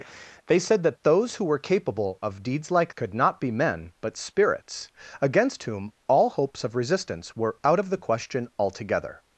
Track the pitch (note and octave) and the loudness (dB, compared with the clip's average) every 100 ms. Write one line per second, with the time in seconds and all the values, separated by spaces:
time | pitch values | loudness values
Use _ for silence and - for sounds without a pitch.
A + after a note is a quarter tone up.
0 | - - - - - F3 F3+ A3 E3 - | -20 -20 -20 -20 0 0 4 2 2 2
1 | D#3 E3+ A#3+ - F3+ C#3+ - F#3+ F#3+ G#2 | 4 4 2 -4 -2 -2 0 0 0 -2
2 | G2 F#2 G#2+ G2 G#2 C#3+ D#3 F3 E3+ - | -4 -4 -8 -6 -6 -6 0 0 0 -4
3 | A2 G#2+ C3+ - C3 A2 D3+ E2+ F2 _ | -6 0 0 2 -4 0 0 -2 -10 _
4 | A2 - - - G3+ E2 - - - _ | -8 -8 -4 2 2 2 -6 -16 -16 _
5 | - - C#3 D3+ C4 - - G#2 G#2 _ | -20 -2 2 2 2 -2 -8 -8 -10 _
6 | - C#3 A#3+ - C#3 - B2 B2 B2 F#3+ | 2 4 4 2 -2 -2 -4 -4 0 -2
7 | - E2+ - A2+ A2 - C#3+ F3 F#3+ F#3+ | -2 -10 -10 -4 -4 0 2 2 0 -6
8 | - A2+ - C3 A#2+ - G2 - G2+ G2 | -2 -2 -2 -6 -6 -2 -2 -2 -2 -2
9 | - - _ | -2 -14 _